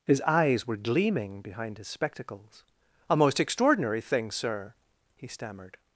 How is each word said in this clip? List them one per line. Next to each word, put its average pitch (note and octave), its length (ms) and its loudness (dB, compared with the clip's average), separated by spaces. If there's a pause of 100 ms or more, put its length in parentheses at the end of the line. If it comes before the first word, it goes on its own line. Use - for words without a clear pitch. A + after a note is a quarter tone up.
His C#3 200 4
eyes D#3 400 4
were A2+ 120 -4
gleaming A#2 640 -2
behind G#2+ 360 -10
his G2+ 100 -16
spectacles. A2 760 -8 (440)
"A E3+ 80 4
most D3 240 6
extraordinary E3 600 2
thing, A2+ 300 -2
sir," G#2+ 420 -6 (420)
he C3 120 -16
stammered. G2 500 -14 (180)